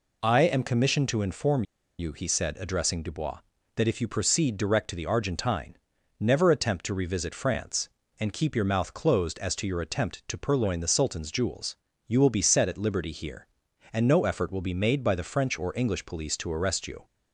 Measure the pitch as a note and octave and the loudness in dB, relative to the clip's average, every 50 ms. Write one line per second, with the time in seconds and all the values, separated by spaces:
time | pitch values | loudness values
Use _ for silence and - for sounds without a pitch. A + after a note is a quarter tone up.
0 | _ _ _ _ - A2 A#2 B2+ D#3 - D#3 C3 B2+ - B2 A#2 B2+ C#3 - D3 | _ _ _ _ 0 4 6 6 6 6 4 0 0 2 2 2 2 4 2 2
1 | C#3 A#2+ - G#2+ G2+ F#2+ F2+ - - D3 D3 C3 G2+ _ _ _ _ _ _ - | 0 2 0 0 0 0 -2 0 0 2 2 2 0 _ _ _ _ _ _ -6
2 | E2+ D#2 D2 - - E2 - - F2+ D#2 D2 - F#2 D#2 F#2+ F2 D#2+ - - E2+ | -6 -6 -4 -6 -4 -4 -2 0 -2 -2 -2 -6 -6 -2 -2 -2 0 -2 -4 -4
3 | D#2+ F2 D#2 D#2+ D#2 C#2 - - _ _ _ _ _ _ _ - - A2+ A2 - | -6 -6 -6 -4 -6 -6 -6 -8 _ _ _ _ _ _ _ 0 0 0 0 -2
4 | A#2+ G2+ - A2 G2 - - - E3 B2+ G#2+ F#2+ G#2 G2 G#2+ G#2+ - - - F2 | -4 -2 -2 -2 0 2 2 2 2 0 0 -2 0 2 2 2 2 -2 -8 -6
5 | D#2+ D2+ G#2+ A#2+ G#2 F#2+ E2+ - - B2+ G#2+ E2 A#1 - - _ _ _ _ _ | -2 0 0 0 0 0 -4 -2 -2 -2 -2 -2 -6 -10 -18 _ _ _ _ _
6 | _ _ _ _ G#2 A2 C3+ D3+ F#3 F3+ D3+ - - A#2+ G2 E2+ - - G2+ F#2 | _ _ _ _ 2 2 4 6 6 4 4 4 2 -2 -2 -2 -4 -4 -2 -2
7 | F#2 E2+ F#2+ F2 D#2+ E2 - - - C3+ A2+ - - - - - - - _ _ | -2 -2 -2 -2 -2 -4 -8 -4 -2 -2 -2 -2 -6 -6 -6 -6 -6 -8 _ _
8 | _ _ _ _ A2 G#2 - - D#3 D3 - A#2+ G2 G2 G2 F#2+ F2 - _ - | _ _ _ _ -4 -4 -2 -2 -2 0 0 0 2 2 2 2 0 -2 _ -2
9 | - D#3+ C3+ G2+ F2 D#2+ - - G2 F#2 - - - G2 F#2 E2+ E2 - - - | 2 2 4 4 2 -2 -4 -6 -6 -6 -4 -4 -4 -4 -2 -4 -4 -4 -2 -2
10 | A#2 - - - _ - - - - - A2+ C3 A2+ G2 F2+ E2+ E2+ D#2 - - | -2 -4 -4 -10 _ -10 -10 -6 -2 0 0 2 2 0 0 0 0 0 2 2
11 | C#3 A#2+ - F2 D#2 D#2 - - B2 F2 B1+ - - - - _ _ _ _ _ | 0 0 -2 -6 -8 -6 -2 -2 -2 -2 -2 -6 -10 -10 -10 _ _ _ _ _
12 | _ - A2 B2+ C#3 C#3 A2+ G#2 F2 - - D3 A2+ F#2 E2 E2+ G2+ G#2+ G2 F#2+ | _ 0 4 4 6 6 4 4 4 4 4 4 4 2 0 -2 -2 0 0 0
13 | D#2 E2+ C#2+ - - D2 B1 A1 - _ _ _ _ _ _ _ _ - - A2+ | -4 -4 -8 -8 -10 -10 -10 -12 -18 _ _ _ _ _ _ _ _ -6 -2 2
14 | A#2 B2 D3 F3+ B2 F#2+ F2 - F#2 D#2+ F#2 F#2+ F2 F#2 F2+ F2+ G#2 A2+ C3+ C#3+ | 4 4 4 4 4 2 0 0 -2 -2 -2 -4 -2 -2 -2 2 2 2 2 2
15 | A#2+ A#2 F#2+ F2 F2 - - C#3 C3+ B2+ - - E2+ F2+ - A#2+ B2+ A#2 F#2 E2 | 2 0 0 0 -2 -2 -2 -2 0 0 -2 -4 -4 -4 -2 0 0 0 0 -2
16 | - - F2+ D#2+ D#2 D2+ - - - F2 D#2+ D#2+ F2+ F#2+ E2 - - - - - | -4 -8 -8 -6 -4 -4 -6 -4 -4 -4 -2 0 0 -2 -2 -4 -6 -10 -12 -14
17 | - _ _ _ _ _ | -16 _ _ _ _ _